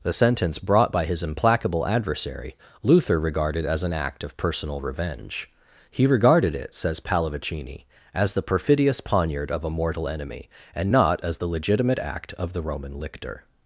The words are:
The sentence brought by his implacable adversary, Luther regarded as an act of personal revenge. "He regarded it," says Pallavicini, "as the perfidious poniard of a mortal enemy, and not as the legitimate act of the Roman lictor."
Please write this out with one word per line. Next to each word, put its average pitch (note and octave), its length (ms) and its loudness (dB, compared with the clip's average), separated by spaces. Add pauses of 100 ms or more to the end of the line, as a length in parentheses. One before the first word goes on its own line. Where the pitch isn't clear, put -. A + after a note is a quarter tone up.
The F2 100 0
sentence A#2 460 2
brought G2+ 340 4
by E2+ 120 0
his E2 180 -2
implacable E2 640 0
adversary, D2 680 -4 (260)
Luther A2 380 6
regarded D#2 460 0
as E2 180 0
an E2+ 80 -2
act D2+ 320 -4
of - 140 -12
personal D2+ 420 -2
revenge. C2+ 720 -6 (400)
"He B2+ 160 2
regarded B2+ 480 4
it," - 180 -10
says E2 280 -4
Pallavicini, D2+ 880 -4 (280)
"as G2+ 200 0
the F#2+ 80 0
perfidious C#3 580 2
poniard D2+ 500 0
of D2+ 140 -2
a D#2+ 60 -2
mortal D#2+ 380 -2
enemy, C#2+ 400 -8 (240)
and G2 220 0
not F2 320 4
as E2+ 140 -2
the F2 100 -2
legitimate G#2 500 0
act - 360 -8
of F2 180 -4
the F2+ 80 -4
Roman C#2+ 400 -6
lictor." - 440 -10 (200)